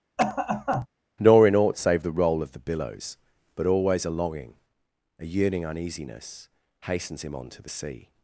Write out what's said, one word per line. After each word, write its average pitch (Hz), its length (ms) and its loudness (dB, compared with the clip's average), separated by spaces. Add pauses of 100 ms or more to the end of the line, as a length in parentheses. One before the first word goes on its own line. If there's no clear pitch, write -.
(1200)
Nor 110 280 10
in 98 80 4
aught 104 220 2
save 87 260 0
the 87 80 -4
roll 82 300 0
of 71 120 -8
the 65 60 -16
billows; 65 580 -8 (380)
but 82 100 -4
always 95 400 2
a 82 60 -4
longing, 80 440 -6 (640)
A 82 60 -12
yearning 92 400 0
uneasiness, 80 840 -10 (360)
hastens 90 400 -6
him 73 120 -8
on 62 140 -12
to - 140 -20
the - 80 -16
sea. 71 400 -12 (140)